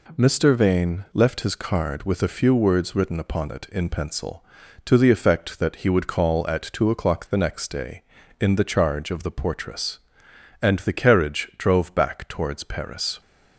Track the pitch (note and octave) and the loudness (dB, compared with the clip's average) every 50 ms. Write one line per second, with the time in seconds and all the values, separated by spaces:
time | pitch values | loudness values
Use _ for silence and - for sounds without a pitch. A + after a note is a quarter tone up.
0 | _ - - - A#2+ C3+ - - - D3 C3 A#2 A2 G2 F#2 F2+ F2 F2 E2+ F#2+ | _ -10 -2 2 2 2 4 4 4 4 4 6 4 4 4 2 0 0 -2 -6
1 | G2+ _ _ G2 A2+ B2+ - - - G#2 - _ - - G#2 F2 D#2 D2+ C#2 - | -10 _ _ 2 2 2 2 -4 -6 -6 -6 _ -6 -2 -2 -2 -2 -2 -6 -6
2 | - F#2+ F2+ - G#2 F2+ - - B2 B2+ C3 A#2+ G#2+ G2 F2+ F2+ F2 - - G2 | -4 -4 -2 -2 -2 -4 -2 0 2 2 4 4 4 4 2 2 0 -2 -2 -2
3 | F#2 - E2+ E2 D#2+ - - E2 D#2 C#2+ - - - - - F#2+ F2 E2 - - | -2 -2 -4 -8 -6 -6 -6 -6 -6 -6 -8 -12 -14 -8 -6 -4 -4 -2 -4 -4
4 | D2 D2 - - - - - - _ _ - - - - - - _ - C3+ A#2+ | -6 -6 -8 -10 -10 -10 -12 -12 _ _ -20 -20 -20 -20 -20 -20 _ 2 4 6
5 | C3 B2+ A2+ - - G2+ E2+ - - - - _ E2 D#2+ - - - G2 F2+ F#2 | 6 6 4 4 4 2 2 2 -2 -14 -6 _ -4 -4 -4 -2 -2 0 0 0
6 | F2+ - - - F2 E2 E2 E2 E2 - D#2+ D#2+ - - - - A2+ G#2+ A2+ - | 0 0 -2 0 0 2 0 0 -2 -2 -6 -6 -6 -10 -4 0 0 0 0 0
7 | - F#2+ E2 - - _ - G2 F2+ D2+ - - - - - C#2 B1+ B1+ - - | 0 0 0 -2 -4 _ -2 0 0 -2 -4 -8 -12 -8 -8 -8 -8 -10 -12 -16
8 | _ _ _ - - _ _ _ G#2+ G2 G2 F#2+ G2+ - - G2+ E2+ D2+ D2 D2 | _ _ _ -20 -20 _ _ _ 0 2 2 2 0 0 2 0 2 2 0 -4
9 | D#2 - F#2 E2 - F2 - - - F2+ D#2 - - - - - - - - - | -6 -6 -8 -6 -6 -6 -6 -4 -4 -4 -6 -6 -10 -14 -10 -10 -10 -10 -10 -12
10 | _ _ _ _ _ - - - - - - _ - G#2 G2 F#2 - - F2+ - | _ _ _ _ _ -20 -20 -20 -20 -20 -10 _ 0 0 0 2 -2 -4 -4 2
11 | - B2 A#2 F#2+ D#2 D2+ D2+ - - - _ - - G2 F#2 F#2 E2 - _ F2 | 4 6 6 6 4 0 -4 -8 -10 -10 _ -2 2 2 2 2 2 0 _ 0
12 | C#2+ - - - - _ - - E2 C#2+ C#2+ - - _ - - C#2+ - - - | 0 0 -2 -14 -16 _ -8 -6 -6 -6 -6 -8 -10 _ -8 -10 -10 -10 -10 -8
13 | - - - - _ _ _ _ _ _ _ | -8 -8 -8 -12 _ _ _ _ _ _ _